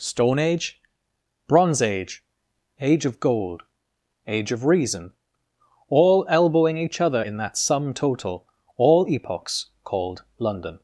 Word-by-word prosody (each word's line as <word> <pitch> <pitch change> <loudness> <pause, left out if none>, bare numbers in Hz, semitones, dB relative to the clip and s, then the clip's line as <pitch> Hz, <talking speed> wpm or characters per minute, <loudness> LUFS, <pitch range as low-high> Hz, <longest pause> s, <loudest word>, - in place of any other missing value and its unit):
Stone 125 +3 +1
age, 165 +2 -2 0.7
bronze 165 -2 +5
age, 95 -3 -3 0.6
age 145 +2 +2
of 125 -5 -4
gold, 95 -8 -2 0.7
age 110 0 -3
of 125 +1 -4
reason, 135 - +1 0.8
all 185 +6 +5
elbowing 160 -1 +4
each 165 0 -5
other 165 -9 +1
in 105 -1 -5
that 110 - -6
sum 140 -3 0
total 125 - -4 0.3
all 170 +4 +5
epochs 145 -7 -4 0.2
called 90 -2 -5
London. 105 -6 -5
135 Hz, 120 wpm, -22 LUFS, 105-160 Hz, 0.8 s, bronze